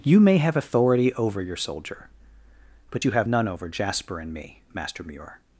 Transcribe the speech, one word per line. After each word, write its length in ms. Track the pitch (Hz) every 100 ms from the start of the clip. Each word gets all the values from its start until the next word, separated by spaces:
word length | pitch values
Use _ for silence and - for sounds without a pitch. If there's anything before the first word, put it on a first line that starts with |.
You 160 | 139 190
may 180 | 202 190
have 200 | 156 156
authority 560 | - 120 123 123 127
over 280 | 123 113 101
your 140 | 90
soldier; 540 | 87 - 76 - - - - - - - - - - -
but 160 | 120
you 80 | 135
have 180 | 117 107
none 220 | 117 110
over 200 | 87 87
Jasper 500 | - 101 - - 85
and 140 | 80
me, 300 | 80 76 - _
Master 280 | - 73 -
Muir." 380 | 78 71 76 - _